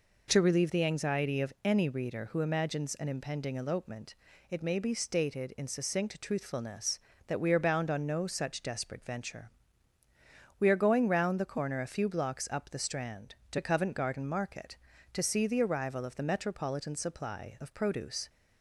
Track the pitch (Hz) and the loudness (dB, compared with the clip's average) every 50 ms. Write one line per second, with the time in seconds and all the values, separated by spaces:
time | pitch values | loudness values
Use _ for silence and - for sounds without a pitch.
0 | _ _ _ _ _ - - 202 175 180 170 175 175 156 - 170 165 156 160 151 | _ _ _ _ _ 4 4 6 6 8 6 6 4 4 2 2 2 2 0 0
1 | - 147 139 143 147 143 139 135 139 135 - _ - 202 202 208 175 147 127 131 | 0 0 2 2 2 0 2 0 0 -2 -4 _ 0 2 4 4 4 2 0 -2
2 | 127 123 117 113 110 - - 160 156 156 156 160 160 156 - 151 147 139 - - | -4 -2 -4 -6 -8 -4 -2 -2 0 0 0 0 0 0 -2 -4 -4 -4 -4 -4
3 | 151 143 135 131 - 139 147 147 139 139 131 127 127 139 170 185 - - 110 107 | -4 -4 -4 -4 -4 -4 -6 -4 -4 -4 -4 -4 -2 -2 -2 -2 -4 -6 -12 -12
4 | 107 - - _ _ - - - _ _ 180 160 165 165 175 196 190 233 233 - | -12 -16 -18 _ _ -20 -20 -20 _ _ -6 -4 -2 0 0 0 0 0 -2 -2
5 | - - - 170 156 143 - 135 131 123 - - 143 131 - - 135 - - 190 | -4 0 2 2 2 2 0 -4 -6 -6 -6 -8 -8 -6 -6 -6 -4 -2 0 0
6 | 202 214 - - - - 208 196 - - - 123 117 113 101 110 - - - - | -2 -2 -6 -10 -4 -2 -2 -2 -2 -4 -6 -4 -4 -6 -8 -4 -4 -4 -4 -4
7 | _ _ - _ - - 165 104 165 170 170 170 160 165 160 160 165 160 151 147 | _ _ -20 _ -6 -4 -2 0 4 4 4 6 4 4 2 2 2 0 0 0
8 | 147 147 151 160 185 185 - - 151 135 - - - 131 117 - - - - - | 0 0 0 0 -2 -2 -2 -4 -4 -4 -6 -6 -6 -6 -4 -4 -6 -8 -10 -10
9 | - - 123 120 120 - - 113 117 113 _ _ _ _ _ _ _ _ _ _ | -8 -6 -6 -6 -6 -10 -12 -12 -16 -18 _ _ _ _ _ _ _ _ _ _
10 | _ _ _ _ _ - - - - - - _ 202 196 196 185 202 208 226 247 | _ _ _ _ _ -20 -20 -20 -20 -20 -2 _ 6 6 6 8 8 6 6 6
11 | 247 202 180 170 175 180 185 185 196 - - 160 143 139 135 131 127 131 - - | 6 6 6 4 4 4 2 0 -2 -2 -2 -2 -2 0 0 -2 -2 -2 0 0
12 | 202 208 185 170 143 131 131 - - - - 143 - - - 139 - - - 139 | 0 2 2 0 0 0 -2 -4 -4 -4 -4 -4 -4 -6 -8 -6 -6 -4 -4 -4
13 | 123 120 107 98 107 - - _ - - - 143 - - 170 160 185 190 - - | -6 -6 -8 -10 -14 -18 -20 _ -18 -4 -4 -4 2 2 2 4 2 0 0 0
14 | 135 127 131 139 135 139 156 190 196 - - - - - - _ - - - - | -2 -2 -2 -2 -4 -2 0 -2 -2 -4 -6 -14 -14 -14 -18 _ -20 -20 -20 -20
15 | - - - - 165 - - 196 214 214 240 247 240 196 165 139 131 135 131 131 | -20 -6 -4 -2 -2 2 2 2 2 2 4 2 2 2 2 0 0 -2 -2 -4
16 | 123 127 - - 143 151 151 147 - 131 - - 151 135 135 143 - 151 147 - | -6 -4 -4 -2 0 0 0 0 -2 -6 -4 -2 -2 -2 -2 -2 -4 -6 -6 -4
17 | - 175 - - 147 117 104 - - - - - 147 - _ - 214 208 185 127 | -4 -6 -6 -6 -8 -8 -6 -8 -10 -12 -12 -12 -14 -14 _ -2 -2 0 0 -2
18 | 82 71 - - - - _ _ _ _ _ _ | -6 -6 -6 -8 -8 -8 _ _ _ _ _ _